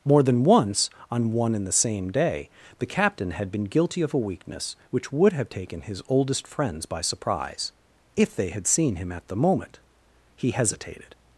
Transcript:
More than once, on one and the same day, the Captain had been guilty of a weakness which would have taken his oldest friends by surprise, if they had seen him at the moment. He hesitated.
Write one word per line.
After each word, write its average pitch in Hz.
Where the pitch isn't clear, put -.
More 143
than 123
once, 143
on 117
one 117
and 101
the 92
same 98
day, 98
the -
Captain 185
had 95
been 104
guilty 160
of 151
a 123
weakness -
which -
would 185
have 131
taken 90
his 92
oldest 135
friends 80
by 82
surprise, -
if -
they 95
had 87
seen 143
him 90
at 90
the 90
moment. 156
He 127
hesitated. -